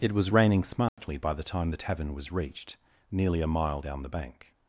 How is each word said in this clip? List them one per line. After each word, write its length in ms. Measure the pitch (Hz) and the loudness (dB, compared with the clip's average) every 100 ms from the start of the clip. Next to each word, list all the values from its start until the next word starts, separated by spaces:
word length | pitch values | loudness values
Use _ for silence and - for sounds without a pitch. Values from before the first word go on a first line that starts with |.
It 120 | 113 | 2
was 180 | 101 95 | 2 4
raining 340 | 110 110 98 | 6 8 6
smartly 540 | - - 120 - - 71 | 2 0 -2 -2 -10 -4
by 160 | 78 | -4
the 100 | 76 | -4
time 280 | 78 92 85 | -4 -2 -2
the 80 | 78 | -2
tavern 360 | - 82 73 | -4 -4 -4
was 180 | 71 71 | -6 -6
reached, 460 | 90 71 - - - _ _ _ | -4 -4 -10 -16 -18 _ _ _
nearly 320 | 95 95 85 | 0 2 2
a 60 | 78 | 2
mile 340 | 80 78 71 | 2 0 -2
down 240 | 71 69 | -6 -8
the 60 | 67 | -6
bank. 440 | 80 65 - - _ | -8 -8 -14 -20 _